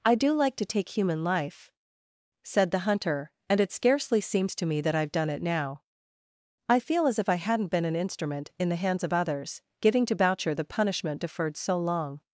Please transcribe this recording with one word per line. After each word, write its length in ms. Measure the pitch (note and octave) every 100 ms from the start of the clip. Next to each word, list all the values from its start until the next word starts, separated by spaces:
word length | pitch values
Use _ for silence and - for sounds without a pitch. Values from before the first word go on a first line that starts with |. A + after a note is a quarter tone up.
"I 120 | A3+
do 180 | A#3 C#4
like 220 | D4+ C#4
to 100 | -
take 240 | G3+ G#3 F#3
human 340 | - F#3+ D#3+
life," 480 | E3 F3+ C#3+ - - _ _ _ _ _ _ _
said 280 | - G#3 F#3
the 80 | F#3
hunter, 520 | F#3+ G#3 F3 C#3+ D3 _ _
"and 100 | G3+
it 120 | G3+
scarcely 500 | - A#3+ C#4+ - A3
seems 340 | - G3 F#3+
to 100 | -
me 160 | E3 D3+
that 140 | D3+
I've 160 | D#3 D#3
done 180 | E3 D#3
it 120 | D3
now. 420 | E3+ E3+ C#3 C#3 _ _ _ _ _ _ _ _ -
I 120 | B3
feel 260 | - E4+
as 140 | D4+ A3
if 80 | G3
I 80 |
hadn't 320 | F3+ F3+ A3+ F#3
been 180 | F3
an 100 | E3
instrument 560 | E3 F#3 - D3+ C#3+ D3 -
in 120 | F3
the 80 | E3+
hands 260 | F#3+ F#3
of 100 | D#3+
others, 480 | F3 E3 C#3+ C#3 - _ _
giving 240 | G#3+ B3 B3
to 80 |
Boucher 400 | F#3 F#3 F#3 -
the 80 | D3
punishment 580 | D3+ - G#3 F#3 D#3+ C#3+
deferred 360 | D#3+ - D#3+ D3+
so 200 | - F3+
long." 440 | E3+ E3+ D3 D3 _ _